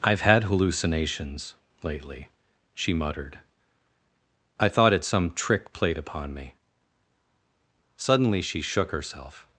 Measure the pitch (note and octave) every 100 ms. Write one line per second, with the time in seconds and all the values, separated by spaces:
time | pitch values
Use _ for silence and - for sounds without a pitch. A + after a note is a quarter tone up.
0 | G#2+ G#2 G2+ G#2+ G2+ F#2+ F#2+ F2 E2 D#2+
1 | D#2 - C#2+ C#2 - - _ _ E2+ D2
2 | C#2+ C2 C#2 _ _ _ _ - - E2
3 | D2+ D2+ C#2+ - _ _ _ _ _ _
4 | _ _ _ _ _ - G#2 A#2 A2+ F#2+
5 | - G2+ F2 - - G#2+ - - F2+ D#2
6 | D2 D#2 C#2+ C#2 C2+ _ _ _ _ _
7 | _ _ _ _ _ _ _ _ _ _
8 | - C3 B2 G2 E2+ E2+ - - F#2 D#2
9 | C#2+ - C2+ - _